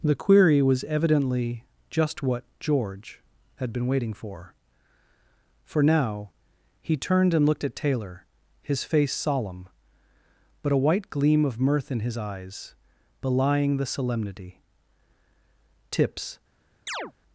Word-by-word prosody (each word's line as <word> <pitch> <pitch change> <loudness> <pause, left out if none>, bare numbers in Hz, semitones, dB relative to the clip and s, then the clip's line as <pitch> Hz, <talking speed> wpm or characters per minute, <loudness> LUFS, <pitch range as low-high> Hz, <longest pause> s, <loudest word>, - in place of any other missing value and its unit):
The 150 -1 +3
query 155 +1 +6
was 130 -1 +3
evidently 130 -7 0 0.3
just 155 -1 -1
what 125 -1 -1 0.2
"George" 110 -10 -3 0.4
had 125 -3 -5
been 125 -1 -3
waiting 125 -4 -1
for. 100 -4 -13 1.1
For 150 - 0
now 120 -10 +2 0.5
he 160 - 0
turned 185 +4 +2
and 150 -2 +4
looked 150 -1 +1
at 140 - -3
Taylor, 105 -11 -3 0.4
his 140 -2 -2
face 150 -3 +2
solemn, 100 -11 -3 1.0
but 145 - -1
a 140 - +4
white 160 +9 +1
gleam 150 +1 +3
of 125 -5 -3
mirth 140 +1 +1
in 125 - -1
his 115 +1 -4
eyes 100 -3 -9 0.5
belying 140 +2 +2
the 135 -1 -2
solemnity. 105 -8 -5 1.3
"Tips - - -2
135 Hz, 120 wpm, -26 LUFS, 115-150 Hz, 1.3 s, query